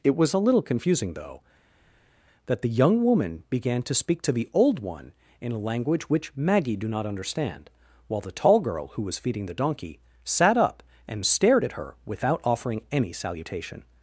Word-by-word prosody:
It 140 0 +4
was 160 0 +3
a 190 - +3
little 235 +1 +4
confusing, 120 - 0
though, - - -14 1.0
that - - -3
the 120 - 0
young 165 - +4
woman 95 - +2
began 125 -1 -1
to 140 - -4
speak 170 +8 +1
to 145 - +1
the 115 -1 -3
old 225 +4 +4
one 80 -9 -11 0.3
in 120 - -6
a 115 - -5
language 120 +9 -2
which 155 +1 -1
Maggie 150 - +1
do 110 +3 -6
not 110 -1 -4
understand, 95 -2 -5 0.4
while 105 -1 -4
the 95 -2 -11
tall 210 - +5
girl, - - -5
who 115 - -7
was 90 -4 -5
feeding 105 -6 -5
the 85 - -10
donkey, 130 - -4 0.2
sat 65 +1 +4
up - - +2 0.2
and 105 -3 -7
stared - - +5
at - - -6
her - - -11
without - - -2
offering 120 -2 -2
any 125 -12 -1
salutation. 85 -1 -8
120 Hz, 190 wpm, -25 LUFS, 105-155 Hz, 1.0 s, tall